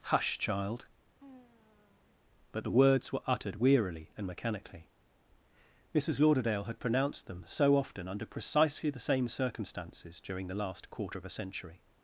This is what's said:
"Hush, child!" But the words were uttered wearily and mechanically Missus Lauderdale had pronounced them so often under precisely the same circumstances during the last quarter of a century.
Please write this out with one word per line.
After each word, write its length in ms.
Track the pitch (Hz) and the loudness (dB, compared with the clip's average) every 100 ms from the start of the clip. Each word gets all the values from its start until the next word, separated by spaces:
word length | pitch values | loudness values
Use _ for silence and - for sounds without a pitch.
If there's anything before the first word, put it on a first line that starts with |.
"Hush, 340 | - - - - | 2 0 0 -2
child!" 480 | - 98 98 120 - _ _ _ 277 254 240 233 220 208 _ _ _ _ _ _ _ | -2 -2 -2 -6 -10 _ _ _ -20 -20 -20 _ _ _ _ _ _ _ _ _ _
But 100 | 110 | -6
the 80 | 110 | 2
words 420 | 117 135 135 - | 6 8 6 0
were 100 | 139 - | -4 0
uttered 300 | 123 107 | -2 -2
wearily 560 | 110 127 135 95 82 80 - | 2 6 6 4 -4 -10 -6
and 80 | 98 | -6
mechanically 640 | 90 117 107 - 85 - _ _ _ _ _ _ _ _ _ _ | -4 -4 -4 -8 -16 -18 _ _ _ _ _ _ _ _ _ _
Missus 260 | 156 147 123 | 0 0 4
Lauderdale 440 | 151 139 113 104 | 6 6 2 0
had 160 | 98 113 | -4 -4
pronounced 480 | 120 123 143 - - | 0 2 0 -4 -10
them 160 | 90 - | -12 -10
so 320 | - 143 143 | 2 6 6
often 320 | 131 - 90 | 2 -8 -8
under 160 | 101 - | -6 -6
precisely 640 | - - 147 156 - 151 | -6 -2 2 2 2 -4
the 100 | 127 | -4
same 300 | - 131 123 | 0 0 0
circumstances 920 | - 127 - 101 - 85 - 85 85 | -2 -4 -2 -6 -6 -10 -12 -16 -14
during 280 | - 95 95 | -8 -6 -4
the 140 | 95 | -4
last 280 | 101 92 - | -4 -6 -12
quarter 280 | - 95 | -8 -6
of 100 | 95 | -6
a 40 | 90 | -8
century. 540 | - 95 - 82 85 _ _ | -8 -8 -8 -12 -16 _ _